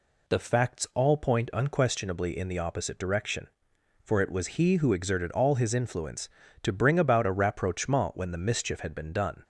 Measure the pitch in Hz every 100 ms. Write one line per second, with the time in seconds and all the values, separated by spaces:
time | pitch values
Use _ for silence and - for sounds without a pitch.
0 | _ _ _ 92 - 120 123 - - -
1 | 135 151 - 117 117 107 143 - 127 -
2 | 98 87 87 80 92 87 82 - - -
3 | 92 104 - - - _ _ _ _ _
4 | - 107 95 92 90 - 175 185 143 92
5 | 95 92 87 - 135 131 113 120 123 90
6 | 76 58 - _ - - - 98 123 170
7 | 147 117 101 95 101 - 95 - - 135
8 | 95 - 90 85 98 117 - 76 87 73
9 | 78 98 98 -